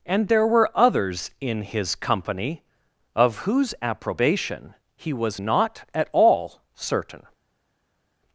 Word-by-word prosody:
And 195 +4 0
there 220 +1 +4
were 225 -1 +4
others 95 - +2
in 115 -6 -4
his 100 -2 -3
company 110 - -3 0.5
of 120 -2 +3
whose 250 +4 0
approbation 115 -2 -2 0.2
he 155 - -7
was 115 -5 -4
not 205 - -1
at - - -1
all - - +4
certain. - - -5
125 Hz, 115 wpm, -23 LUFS, -, 0.5 s, there